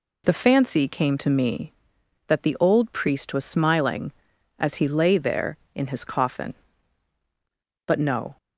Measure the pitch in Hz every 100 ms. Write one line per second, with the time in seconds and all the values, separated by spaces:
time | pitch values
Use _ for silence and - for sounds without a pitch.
0 | _ _ - 170 247 269 254 160 135 -
1 | 147 139 147 139 123 - - _ _ _
2 | _ _ _ 156 160 - 180 220 226 -
3 | 151 139 - 139 - 170 160 165 135 -
4 | 151 _ _ _ _ _ 147 - 143 151
5 | 170 190 135 - - - _ - 135 131
6 | - - 127 - - - _ _ _ _
7 | _ _ _ _ _ _ _ _ - 151
8 | 147 120 110 - _